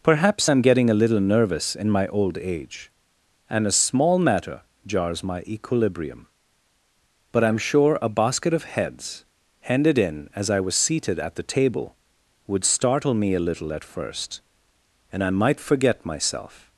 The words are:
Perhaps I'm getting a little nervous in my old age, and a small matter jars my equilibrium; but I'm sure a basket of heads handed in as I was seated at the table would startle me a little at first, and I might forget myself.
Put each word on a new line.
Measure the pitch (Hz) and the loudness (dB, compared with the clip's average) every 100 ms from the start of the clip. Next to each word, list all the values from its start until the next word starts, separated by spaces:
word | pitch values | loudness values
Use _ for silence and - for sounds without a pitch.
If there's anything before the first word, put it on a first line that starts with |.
Perhaps | - 156 196 208 - | 4 4 2 2 2
I'm | 135 | 4
getting | 123 127 120 | 6 4 4
a | |
little | 107 113 110 | 4 4 2
nervous | 98 110 107 78 - | 2 2 2 0 -6
in | - 107 | -4 0
my | 98 98 | 0 0
old | 104 95 85 | 0 -2 -2
age, | 92 85 65 - - _ _ _ _ _ _ | -6 -6 -8 -16 -20 _ _ _ _ _ _
and | 113 107 | -2 0
a | |
small | - - 127 160 185 | 0 0 2 2 4
matter | 160 95 87 67 _ _ 98 | 2 0 -2 -14 _ _ -2
jars | 98 85 85 | -2 0 -4
my | 95 90 | -6 -8
equilibrium; | - 107 - 123 107 87 73 58 - _ _ _ _ _ _ _ _ _ _ | -8 -12 -2 0 0 -2 -10 -10 -20 _ _ _ _ _ _ _ _ _ _
but | 117 | 2
I'm | 113 110 | 2 0
sure | - 147 147 156 | 2 4 4 2
a | 113 | 0
basket | 107 113 - 175 | 2 0 0 -2
of | 160 | -2
heads | - - 78 62 - - _ _ _ _ | -2 -4 -4 -6 -14 -14 _ _ _ _
handed | - 131 156 135 | -2 2 4 4
in | 92 76 73 | 0 -2 -12
as | - 101 | -6 -2
I | 98 | 0
was | 92 - | 0 -2
seated | - 160 - 82 | -2 -2 -2 -4
at | 80 | -6
the | - | -8
table | - 139 131 95 - _ _ _ _ _ - | -4 0 0 0 -8 _ _ _ _ _ -6
would | 98 | -2
startle | - - 127 143 147 | -2 0 0 0 0
me | 113 101 | 0 0
a | 92 | 0
little | 85 82 78 | -2 -4 -6
at | 78 | -8
first, | - - 62 - - - _ _ _ _ _ _ _ | -10 -10 -10 -10 -12 -14 _ _ _ _ _ _ _
and | 95 | -4
I | 95 | -2
might | 95 117 147 | 2 2 0
forget | - 139 127 - | 0 2 2 0
myself. | 85 76 - - 101 - _ | -6 -4 -4 -6 -12 -20 _